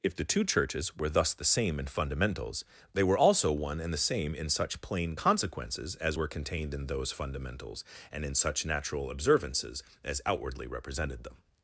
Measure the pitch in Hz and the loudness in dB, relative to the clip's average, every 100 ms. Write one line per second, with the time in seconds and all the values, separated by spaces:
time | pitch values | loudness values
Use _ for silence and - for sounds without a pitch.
0 | 92 - - 202 214 - 69 67 78 - | -2 -2 0 2 4 2 2 -2 -4 -2
1 | 78 78 90 - - - 107 73 69 - | 2 4 2 2 2 4 2 0 -2 -2
2 | 73 69 104 - 57 52 - - - - | -2 2 0 0 -6 -6 -10 -20 -6 2
3 | 95 98 160 208 82 73 73 76 85 78 | 4 8 6 6 4 2 0 -2 -2 0
4 | - 120 76 80 78 - 80 - - 95 | 0 0 -2 -4 0 0 0 -4 -4 -2
5 | 85 78 180 214 85 - 58 - 76 - | -2 2 4 4 0 -4 -6 -6 -6 0
6 | 82 80 76 - 73 85 76 71 67 67 | 0 0 -2 -4 -4 -4 -4 -4 -4 -2
7 | 65 - 71 67 65 62 57 52 - - | -2 -4 -6 -4 -8 -8 -10 -12 -12 -18
8 | - 73 73 69 80 - 80 76 - 71 | -12 -6 -2 2 2 0 0 -2 -2 -4
9 | 67 69 87 151 71 - - - - - | -4 0 4 4 4 -4 -4 -10 -14 -10
10 | - 78 - 95 65 64 60 62 73 67 | -6 -2 0 -2 -2 -6 -8 -8 -6 -4
11 | 73 62 - - _ _ | -4 -4 -12 -16 _ _